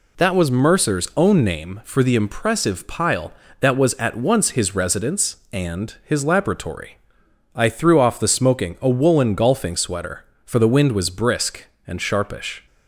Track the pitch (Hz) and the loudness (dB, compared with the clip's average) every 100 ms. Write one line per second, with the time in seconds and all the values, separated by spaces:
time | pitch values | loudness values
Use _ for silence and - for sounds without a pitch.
0 | _ - 185 185 156 123 147 185 - 92 | _ -2 0 2 2 4 4 2 2 -2
1 | - - 185 196 104 80 82 98 - 135 | -2 2 4 4 2 -2 -8 -14 -4 0
2 | 127 120 104 - 214 226 117 90 - - | 2 2 0 -4 -4 -2 -4 -6 -10 -6
3 | 170 101 78 - - - 135 131 135 - | -4 -4 -6 -16 -20 -2 0 2 0 0
4 | 117 - 135 226 - - 101 92 92 101 | -6 -4 0 0 0 -2 -2 -2 -2 -2
5 | 113 196 - - _ 98 85 85 110 - | -4 -4 -6 -6 _ -8 -6 -6 -8 -12
6 | _ 151 143 185 196 87 82 69 - - | _ -4 0 0 0 -6 -8 -10 -16 -20
7 | _ _ _ _ _ - 113 - 165 160 | _ _ _ _ _ -2 -2 2 4 6
8 | 120 - 110 - 131 123 90 87 131 127 | 4 2 -2 2 2 0 -4 -2 -2 2
9 | 160 160 120 98 117 135 87 85 - 87 | 4 4 2 2 2 2 -4 -6 -6 -8
10 | 85 - _ _ - 120 113 135 147 104 | -10 -16 _ _ -2 2 4 4 4 2
11 | 85 90 117 92 - - - _ - 90 | -2 -2 -2 0 -4 -8 -20 _ -12 -8
12 | - 104 104 - - - _ _ | -2 -2 -4 -8 -12 -14 _ _